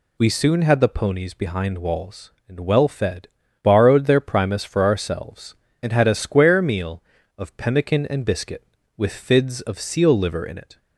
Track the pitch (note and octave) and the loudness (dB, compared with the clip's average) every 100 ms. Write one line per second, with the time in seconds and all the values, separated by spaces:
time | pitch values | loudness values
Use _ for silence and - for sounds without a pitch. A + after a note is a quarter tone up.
0 | _ _ A2+ - C#3+ E3+ D#3 C#3+ B2 - | _ _ 0 2 0 2 2 2 2 0
1 | G#2 F#2 F#2 - F#2+ F#2 F#2+ F2+ E2+ E2 | -4 -4 -8 -8 -6 -4 -4 -4 -4 -6
2 | F2 - - _ _ F2+ F2 A2 D3 - | -8 -18 -20 _ _ -12 0 2 2 -2
3 | G2 F2+ - _ _ _ G#2+ G2+ A#2+ C#3 | -6 -6 -20 _ _ _ 4 6 6 4
4 | C#3 C#3 - G#2 F#2+ G2+ - G2+ G2 G#2 | 2 0 0 -2 0 -4 -4 0 0 0
5 | - - - - - _ _ _ A#2+ A#2 | -4 -8 -10 -18 -20 _ _ _ -4 2
6 | A2+ G#2 - C#3+ D#3 F#3 F3 G2+ E2 E2 | 2 0 2 4 6 4 0 -2 -6 -12
7 | _ _ _ - G2 - A#2+ C3+ - D3 | _ _ _ -14 -14 -8 -2 -2 -2 -4
8 | D3 C#3 A2+ F2+ - - _ _ _ - | -2 -4 -4 -4 -8 -14 _ _ _ -6
9 | G2+ - - B2+ C3 B2+ - F#2+ - E3 | -6 -6 2 2 2 -10 -12 -10 -8 0
10 | E3+ A2+ F2+ E2 - F2+ - - _ | 2 2 0 -4 -8 -14 -18 -20 _